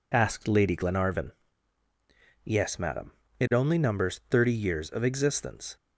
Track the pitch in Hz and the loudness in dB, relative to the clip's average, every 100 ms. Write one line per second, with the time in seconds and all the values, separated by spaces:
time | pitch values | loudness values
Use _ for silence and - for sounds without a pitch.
0 | _ 123 107 - - 104 98 85 90 95 | _ 2 2 0 2 2 2 0 0 0
1 | 95 82 67 _ _ _ _ _ _ _ | 0 -2 -8 _ _ _ _ _ _ _
2 | _ _ _ _ - 107 92 - 85 58 | _ _ _ _ -2 0 0 -4 -4 -6
3 | 50 _ _ _ 127 120 139 170 135 101 | -10 _ _ _ 2 2 2 2 0 2
4 | 92 - _ 123 120 117 101 78 78 - | -2 -2 _ 4 4 2 -2 -2 -4 -2
5 | 123 135 143 139 64 - - - _ | -2 0 -2 -2 -8 -12 -16 -16 _